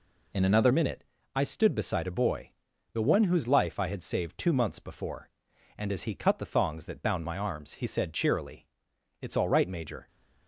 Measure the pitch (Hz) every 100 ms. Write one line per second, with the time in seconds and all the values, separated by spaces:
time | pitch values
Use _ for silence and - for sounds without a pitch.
0 | _ _ _ 98 95 107 123 139 139 -
1 | _ _ _ 135 143 - 220 110 - 92
2 | 82 90 120 69 - _ _ _ _ 117
3 | 110 196 190 175 117 135 90 - 90 95
4 | - 104 85 - 175 135 107 - - -
5 | 87 69 - _ _ _ _ - 104 95
6 | - 101 - 202 101 127 87 78 - 71
7 | 110 90 80 85 101 76 76 - 120 -
8 | 87 - 156 92 73 - _ _ _ _
9 | _ _ 123 123 92 143 104 90 78 71
10 | - _ _ _